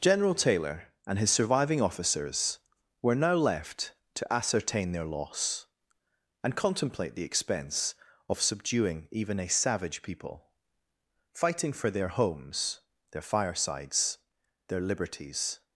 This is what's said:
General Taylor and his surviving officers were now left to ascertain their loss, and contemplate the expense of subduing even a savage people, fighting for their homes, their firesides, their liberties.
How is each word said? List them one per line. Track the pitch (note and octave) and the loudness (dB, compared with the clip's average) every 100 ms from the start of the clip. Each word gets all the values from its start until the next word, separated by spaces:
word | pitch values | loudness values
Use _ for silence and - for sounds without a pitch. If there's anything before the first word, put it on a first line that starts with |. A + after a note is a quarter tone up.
General | F3+ G3+ G3+ | 6 6 4
Taylor | F3 C#3 F#2 D2+ D#2+ - _ | 4 4 4 2 -6 -10 _
and | - G2 | -2 2
his | G#2+ | 4
surviving | - A2+ C3 C#3+ D#3 | 4 6 4 4 2
officers | G2 - E2+ D#2 D2 - - - _ _ _ _ | 2 2 0 0 -2 -2 -2 -4 _ _ _ _
were | A#2+ | 0
now | B2 E3 | 2 2
left | F3 C#3+ D#2 - - - _ _ | 4 2 0 -6 -8 -8 _ _
to | - - | -8 0
ascertain | A#2+ - A2+ - A2 F2+ | 0 2 0 2 -2 0
their | F2 | -2
loss, | D#2+ D2 C#2+ - - - - _ _ _ _ _ _ _ | -4 -4 -6 -4 -4 -4 -10 _ _ _ _ _ _ _
and | A#2+ | -4
contemplate | - G3+ F#3+ C#3 - E2 | 0 0 0 -2 -2 -6
the | A#1 | -6
expense | D#2+ - - F2+ C#2 - - - - _ - | -4 -2 0 -4 -2 -4 -4 -6 -20 _ -6
of | - | -2
subduing | - G#2 - A#2+ G2+ D#2+ D#2 | -2 -2 -2 0 0 -2 -6
even | A2 G#2 G2+ | -6 -2 -2
a | F2+ | 0
savage | - C3 G#2+ F2+ - | 0 2 0 -4 -6
people, | - F2+ - D2+ _ _ _ _ _ _ _ _ _ | -10 -10 -10 -12 _ _ _ _ _ _ _ _ _
fighting | - E3+ E3+ D#3 | 0 0 2 -4
for | - A2+ | 0 0
their | G2 F2+ | 0 0
homes, | B2 G#2+ D2+ C#2 - - - _ _ _ | 2 2 2 -8 -6 -4 -6 _ _ _
their | - | -10
firesides, | - G#2+ F#2+ E2+ - C#2 C#2 - - - _ _ _ _ - | -2 0 0 -2 -4 -4 -4 -2 -2 -4 _ _ _ _ -4
their | F#2+ | -2
liberties. | F#2+ G2+ E2+ - C#2+ C#2 - - _ | 0 -2 -4 -6 -10 -4 -4 -6 _